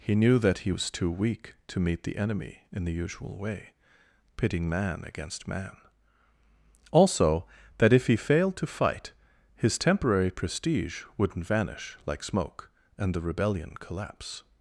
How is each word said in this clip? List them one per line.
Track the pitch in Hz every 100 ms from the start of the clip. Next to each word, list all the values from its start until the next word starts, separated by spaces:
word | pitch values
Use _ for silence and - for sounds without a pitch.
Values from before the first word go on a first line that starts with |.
He | -
knew | 104 113 127
that | 107 92
he | 95
was | 87 -
too | - 90
weak | 87 113 107 - - -
to | 95
meet | 87 85
the | -
enemy | - 104 101 69 - _
in | 101
the | 85
usual | 85 87 - - 92
way, | 101 101 - _ _ _ _ _ _ -
pitting | 107 90 82
man | 85 101 80
against | 80 - 78 -
man; | - 92 95 - _ _ _ _ _ _ _ _ _ _ _
also | 151 190 - 85 80 - - - -
that | 110
if | 127 -
he |
failed | 113 - 151 190 -
to |
fight, | 156 - 127 - - _ _ _ _
his | _ 117 -
temporary | 160 196 131 98 92
prestige | - 87 - 160 135 80 - - -
wouldn't | 98 92 82
vanish | 107 90 - - -
like | - 73
smoke | - 101 78 - - _ _ -
and | 95
the | 85
rebellion | 82 78 101 98 - -
collapse. | - 87 104 - - - _ _